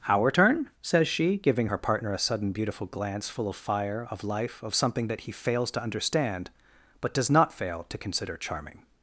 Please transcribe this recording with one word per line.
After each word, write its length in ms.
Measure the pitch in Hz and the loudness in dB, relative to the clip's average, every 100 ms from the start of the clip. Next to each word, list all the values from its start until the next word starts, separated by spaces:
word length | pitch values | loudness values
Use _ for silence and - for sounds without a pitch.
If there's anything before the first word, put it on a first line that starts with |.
| - | 2
"Our 240 | 101 120 | 4 4
turn?" 380 | 175 202 330 277 _ | 6 6 4 -2 _
says 260 | - 170 156 | 2 2 4
she, 300 | - 170 196 | 2 0 2
giving 300 | 151 120 113 | 2 2 0
her 120 | 101 | 0
partner 360 | - 110 110 | 0 0 0
a 40 | 95 | -2
sudden 340 | - 113 101 | -2 0 -2
beautiful 340 | 95 107 - 98 | 0 -4 -4 -8
glance 420 | 95 101 101 - | -4 -4 -4 -6
full 200 | - 104 | -4 -4
of 80 | 92 | -4
fire 520 | - 104 101 107 120 | -2 -2 0 -4 -6
of 140 | 104 | -8
life 380 | 104 104 117 - | -4 -2 -4 -6
of 100 | 110 | -4
something 340 | - 131 123 113 | 0 0 0 -4
that 140 | 110 | -4
he 100 | - | -8
fails 380 | - - 120 123 | -4 -2 0 -2
to 100 | 120 | -4
understand, 680 | 113 107 - 160 127 92 90 _ _ _ _ _ | -4 -2 0 0 0 -2 -8 _ _ _ _ _
but 120 | 127 | -2
does 160 | - 120 | 0 6
not 240 | 151 156 | 6 6
fail 320 | - 92 85 - | 2 -6 -6 -8
to 100 | - | -8
consider 380 | 101 - 92 82 | -4 -4 -4 -8
charming. 460 | - 82 73 - _ _ | -6 -8 -8 -18 _ _